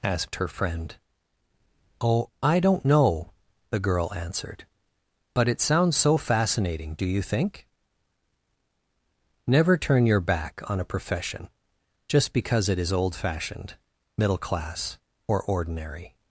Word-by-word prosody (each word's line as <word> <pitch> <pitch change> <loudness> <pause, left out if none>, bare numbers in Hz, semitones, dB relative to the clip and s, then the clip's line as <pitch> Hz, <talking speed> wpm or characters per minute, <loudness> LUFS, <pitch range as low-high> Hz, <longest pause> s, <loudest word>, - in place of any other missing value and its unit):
asked - - -2
her - - -2
friend. 85 -4 -5 1.0
"Oh, 115 0 +1
I 160 +4 +4
don't 190 -4 +3
know," 135 - +4 0.4
the 110 - -1
girl 90 -4 -1
answered, 85 +2 -7 0.7
"but 120 -1 +3
it 120 - 0
sounds 170 +1 +4
so 150 +3 +6
fascinating, 90 - -1
do 95 - -3
you 95 +2 -1
think?" 90 - -3 1.8
Never 160 +8 +6
turn 135 -5 +4
your 105 -3 +5
back 85 -2 -3
on 100 -2 -2
a 90 - -4
profession - - -5 0.6
just 145 -1 +3
because 115 -3 +1
it 95 -2 +1
is 90 0 -2
old 95 -2 0
fashioned, 70 - -6 0.4
middle 105 -3 +2
class - - -5 0.3
or - - +1
ordinary. 85 -3 -5
100 Hz, 130 wpm, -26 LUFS, 85-125 Hz, 1.8 s, so